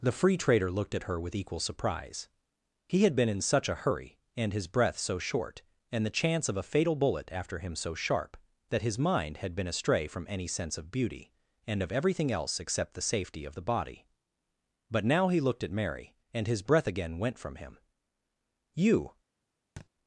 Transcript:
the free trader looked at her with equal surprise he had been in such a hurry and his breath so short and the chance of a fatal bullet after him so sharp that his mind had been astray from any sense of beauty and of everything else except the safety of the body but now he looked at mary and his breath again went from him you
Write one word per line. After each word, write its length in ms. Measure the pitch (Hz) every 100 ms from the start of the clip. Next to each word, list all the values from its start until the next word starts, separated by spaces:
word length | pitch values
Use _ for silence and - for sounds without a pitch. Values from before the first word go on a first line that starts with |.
the 80 | 123
free 240 | - 190
trader 360 | 180 - 117 92
looked 240 | 95 101
at 80 | 95
her 160 | - 87
with 160 | 87
equal 240 | 101 92 82
surprise 680 | - - 110 82 - - - _ _ _ _ _ _
he 140 | 185
had 120 | 202
been 140 | 127 113
in 120 | 98
such 280 | - 139 -
a 120 | 85
hurry 360 | 143 80 65 _ _
and 160 | - 110
his 160 | 101 85
breath 300 | 123 110 -
so 220 | - 90
short 420 | - 123 80 - _ _ _
and 140 | 117
the 120 | 107 -
chance 320 | 165 165 -
of 80 | 98
a 60 |
fatal 320 | - 147 165
bullet 360 | 151 139 80 -
after 280 | 90 90 87
him 160 | 90
so 180 | 80 85
sharp 420 | 80 - 120 - - _ _ _
that 120 | 110
his 160 | 117 104
mind 400 | 160 165 76 78
had 180 | 98
been 120 | 85 90
astray 400 | - - 110 76
from 180 | - 80
any 200 | 98 90
sense 300 | - 82 -
of 120 | 82
beauty 440 | 127 117 67 - _ _ _ -
and 160 | 104
of 80 | 87
everything 400 | 117 175 180 147
else 280 | 98 69 -
except 360 | - - -
the 60 | -
safety 440 | - 110 90 82
of 120 | 71
the 60 | -
body 460 | 87 117 67 - _ _ _ _ _ _ _ _ _
but 160 | 110
now 220 | 107 165 185
he 140 | 180
looked 240 | 131 -
at 60 | 90
mary 440 | 101 98 64 60 _ _
and 140 | 117 107
his 160 | 113
breath 240 | 92 156 135
again 320 | 92 82 82
went 200 | 117 -
from 180 | - 67
him 200 | 67 - _ _ _ _ _ _ _ _ _
you 400 | - 208 143 69 _ _ _ _ _ _ - - _